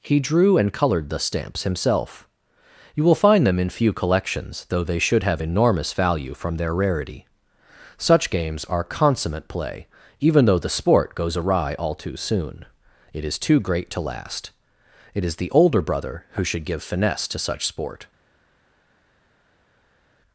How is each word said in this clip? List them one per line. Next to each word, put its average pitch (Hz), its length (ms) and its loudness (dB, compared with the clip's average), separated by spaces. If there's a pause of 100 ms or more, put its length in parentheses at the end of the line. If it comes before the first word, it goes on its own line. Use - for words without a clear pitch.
He 143 160 2
drew 170 380 4
and 101 160 2
coloured 82 400 0
the 78 100 -4
stamps - 440 -6
himself 92 640 -2 (720)
you 147 80 0
will 170 120 6
find 202 300 6
them 90 140 4
in 92 100 0
few 110 240 2
collections, - 760 -2
though 90 140 0
they 85 140 -2
should 104 240 2
have 85 220 -2
enormous 87 500 2
value 80 420 -2
from 85 220 -6
their 82 180 -2
rarity. 85 520 -2 (720)
Such - 320 2
games 80 340 -4
are 87 220 -2
consummate 101 640 -2
play, 64 380 -8 (340)
even 151 240 6
though 92 140 4
the - 100 -4
sport - 440 2
goes 85 220 -4
awry 87 420 0
all 78 160 -4
too 69 220 -10
soon; 82 480 -4 (480)
it 78 140 -6
is 76 120 -4
too 151 220 2
great 90 300 -2
to - 100 -6
last! 62 520 -10 (600)
It 95 120 -2
is 82 100 -4
the - 160 -6
older 143 300 4
brother 71 420 -4 (120)
who 95 100 -2
should 80 180 -6
give 80 180 -6
finesse 92 460 -2
to - 120 -6
such - 280 -6
sport. - 380 -8 (2250)